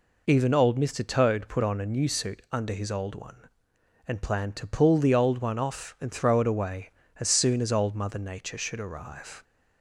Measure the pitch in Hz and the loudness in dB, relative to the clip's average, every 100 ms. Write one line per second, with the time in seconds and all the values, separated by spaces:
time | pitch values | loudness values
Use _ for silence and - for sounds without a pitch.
0 | _ _ - 139 123 143 123 123 143 - | _ _ 2 4 4 6 4 4 0 -2
1 | 120 131 123 110 101 - 107 101 101 117 | -2 4 4 4 -2 -2 0 0 -2 0
2 | 147 - 98 - _ 123 107 98 104 98 | 0 -2 -6 -10 _ -4 -4 -4 -4 -4
3 | 98 104 - - - _ _ _ _ _ | -6 -8 -14 -18 -20 _ _ _ _ _
4 | - 110 - 101 101 98 104 - 156 156 | -8 -6 -2 -2 -2 -6 -10 4 6 6
5 | 143 123 127 123 120 113 135 - - - | 4 4 2 0 -2 -2 -4 -6 -16 -10
6 | 131 - 123 117 117 107 95 92 - _ | -10 0 2 4 2 0 -4 -6 -12 _
7 | _ - 120 - 127 123 113 113 104 104 | _ -8 0 2 2 2 0 0 0 -2
8 | 101 101 98 92 - - - 113 101 78 | -6 -6 -8 -10 -12 -8 -8 -8 -10 -10
9 | 73 71 - - _ _ _ _ | -12 -14 -16 -18 _ _ _ _